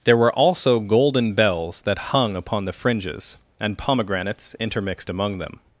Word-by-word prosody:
There 120 -1 +7
were 115 0 +4
also 135 -9 +4
golden 115 +2 +3
bells 90 -5 +1
that 100 -1 -2
hung 125 -8 +2
upon 100 +3 -4
the 90 - -5
fringes, 110 -7 -3 0.2
and 105 -2 -3
pomegranates 100 -7 -2
intermixed 105 -4 -4
among 100 +2 -3
them. 80 -4 -11
105 Hz, 155 wpm, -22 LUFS, 95-120 Hz, 0.2 s, There